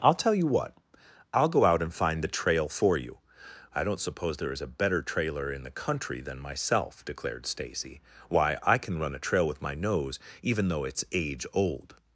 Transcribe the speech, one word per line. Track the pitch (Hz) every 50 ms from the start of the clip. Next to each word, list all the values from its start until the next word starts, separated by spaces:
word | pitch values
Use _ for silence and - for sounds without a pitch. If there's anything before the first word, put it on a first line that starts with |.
"I'll | - 135 175
tell | - - 233 214
you | 196 170
what, | 151 123 90 - - _ - _ _ - _ - - - - - _ -
I'll | 120 143 165
go | 165 147 107
out | 90 85 82
and | 82 80 82
find | - 92 82 80 80 78
the |
trail | - - - - 92 82 80 76
for | 73 - - 107 98 87
you. | 71 62 60 - - _ _ _ - - - - - - - -
I | - 78
don't | 101 98 90
suppose | - 87 80 - 87 82 73
there | - 82 69
is | 67 69
a | 76
better | 69 69 - 101 98 92 80
trailer | 71 - - 90 80 78 73 71 69 69
in | 69 69 64
the | 65
country | - - - - 147 139 - - - 62
than | 65 69 65 65
myself," | 67 71 69 - - - 120 107 71 - - - -
declared | - 71 - - 67 57 60 60
Stacy. | - - - 67 62 67 - - 67 - - _ - - - -
"Why, | - 85 82 76 76 76 - -
I | - 113
can | 127 - - 90 78
run | 78 71 69
a | 67
trail | - - - 101 104
with | 95 71 -
my | 76 71 69
nose, | 76 90 107 104 82 69 67 67 - - - - -
even | - 123 117 107 98
though | 92 82 76 69
it's | 65 - - - _
age | - 90 80 73 69 64 - - -
old." | 95 98 87 71 65 - - - - _ _ _